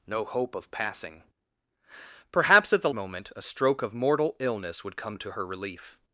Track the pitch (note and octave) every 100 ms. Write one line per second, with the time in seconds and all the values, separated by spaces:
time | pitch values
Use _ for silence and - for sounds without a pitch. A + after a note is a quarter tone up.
0 | - A2 G#2 B2 B2 F#2+ - - A2 F#2+
1 | E2 D#2+ _ _ _ _ _ _ _ -
2 | - - _ F3+ D3 G3+ G3+ G3+ D3+ A2+
3 | F#2+ F2+ G2 - - - C3+ C3+ A2+ A#2
4 | C3 D3 D3+ - C3 G#2+ F2 - G2+ -
5 | A2 G#2 G#2 G2 F#2 F#2 G2+ F2 - -
6 | _